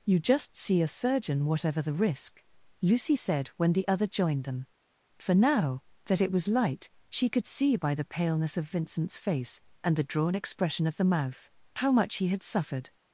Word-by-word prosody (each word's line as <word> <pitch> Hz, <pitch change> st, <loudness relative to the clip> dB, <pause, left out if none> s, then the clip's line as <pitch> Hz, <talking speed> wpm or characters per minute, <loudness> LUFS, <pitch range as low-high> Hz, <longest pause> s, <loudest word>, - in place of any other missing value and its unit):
"You 190 Hz, -4 st, +3 dB
just 255 Hz, -, +2 dB
see 185 Hz, -4 st, +4 dB
a 165 Hz, -, +1 dB
surgeon 165 Hz, -, 0 dB
whatever 160 Hz, 0 st, -1 dB
the 150 Hz, -1 st, -4 dB
risk," 175 Hz, -4 st, -2 dB, 0.4 s
Lucy 240 Hz, -, +3 dB
said 145 Hz, -, +1 dB
when 170 Hz, 0 st, +3 dB
the 190 Hz, +1 st, -1 dB
other 195 Hz, +2 st, +1 dB
joined 155 Hz, -9 st, -1 dB
them, 130 Hz, -1 st, -6 dB, 0.5 s
for 185 Hz, -, -1 dB
now 185 Hz, -, +3 dB, 0.2 s
that 195 Hz, 0 st, +1 dB
it 190 Hz, 0 st, +1 dB
was 185 Hz, 0 st, 0 dB
light 245 Hz, +4 st, 0 dB, 0.2 s
she 250 Hz, -, +2 dB
could 245 Hz, +1 st, -1 dB
see 275 Hz, -3 st, +3 dB
by 150 Hz, -7 st, -1 dB
the 145 Hz, -1 st, -4 dB
paleness 160 Hz, -1 st, -1 dB
of 170 Hz, -3 st, -3 dB
Vincent's 160 Hz, +1 st, -3 dB
face, 135 Hz, -, -3 dB, 0.2 s
and 170 Hz, -3 st, +2 dB
the 155 Hz, -, 0 dB
drawn 155 Hz, +5 st, -1 dB
expression 170 Hz, -4 st, -1 dB
of 160 Hz, -, -4 dB
the 195 Hz, -, 0 dB
mouth, 150 Hz, -8 st, -1 dB, 0.3 s
how 270 Hz, +1 st, +1 dB
much 230 Hz, -5 st, +3 dB
he 190 Hz, -2 st, -1 dB
had 195 Hz, +1 st, -2 dB
suffered. 145 Hz, -, -2 dB
175 Hz, 190 wpm, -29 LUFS, 155-200 Hz, 0.5 s, see